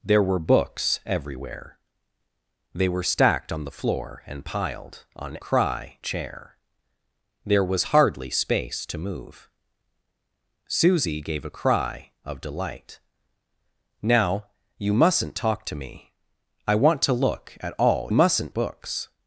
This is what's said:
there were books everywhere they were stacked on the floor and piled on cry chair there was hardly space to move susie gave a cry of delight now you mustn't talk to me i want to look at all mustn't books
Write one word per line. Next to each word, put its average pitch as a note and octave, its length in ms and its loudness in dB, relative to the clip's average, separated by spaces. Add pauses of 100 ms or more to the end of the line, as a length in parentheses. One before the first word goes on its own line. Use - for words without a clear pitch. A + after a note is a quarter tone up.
there G#2 200 6
were F#2 160 2
books - 640 2
everywhere C#2 720 -6 (960)
they F#2 160 2
were F2+ 140 0
stacked G2 480 2
on D#2 140 -4
the C#2 60 -8
floor B1 540 -4
and C#2+ 200 -10
piled C2 600 -6 (100)
on C#2+ 240 -8
cry C2 600 -2
chair - 580 -8 (880)
there G2+ 180 4
was F#2 300 0
hardly G#2+ 360 2
space - 580 -4
to - 100 -8
move E2+ 520 -8 (1160)
susie C#3 540 2
gave D2 240 -6
a D2+ 60 -6
cry C2 600 -2 (120)
of C#2 180 -8
delight D2+ 580 -8 (1000)
now G2+ 460 2 (300)
you G2+ 160 0
mustn't C3+ 420 2
talk A2 300 -2
to E2+ 100 -6
me B1 380 -12 (540)
i G#2+ 60 4
want C3+ 300 4
to C3+ 100 2
look - 460 -2
at F2 180 -6
all D#2+ 340 2
mustn't B2+ 420 2
books - 600 -6 (180)